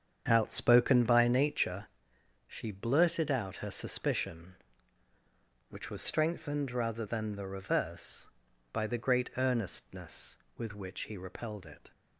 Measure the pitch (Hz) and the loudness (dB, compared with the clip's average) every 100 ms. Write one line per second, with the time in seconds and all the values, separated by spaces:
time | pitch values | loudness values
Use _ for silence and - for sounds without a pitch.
0 | _ _ - 117 107 - - 120 - 123 | _ _ 2 4 4 0 6 6 8 4
1 | 117 120 120 123 147 - - 92 - _ | 6 6 6 4 2 0 -4 -4 -10 _
2 | _ _ _ _ _ - 113 98 117 139 | _ _ _ _ _ -8 -6 -4 0 4
3 | 170 - 147 131 98 - 104 - 104 - | 4 2 0 0 -2 -6 -6 -4 -4 -2
4 | 147 127 98 82 87 - _ _ _ _ | 0 -2 -4 -8 -14 -20 _ _ _ _
5 | _ _ _ _ _ _ _ 101 - 101 | _ _ _ _ _ _ _ -10 -8 -6
6 | - - 160 160 - 147 135 123 117 113 | -2 2 2 0 -4 -2 -2 0 -2 -2
7 | 104 113 107 101 98 98 98 160 87 85 | -2 -2 -2 -4 -4 -6 0 0 0 -8
8 | - - - _ _ _ _ 113 107 117 | -12 -14 -18 _ _ _ _ -4 -2 -2
9 | - 127 123 - 131 120 95 - _ 92 | 2 0 0 0 0 2 -2 -6 _ -12
10 | 85 - - - _ - 113 101 92 - | -10 -10 -12 -14 _ -8 -6 -4 -8 -8
11 | - 104 92 - 117 104 82 - - _ | -8 -6 -6 -6 -6 -6 -10 -16 -20 _
12 | _ | _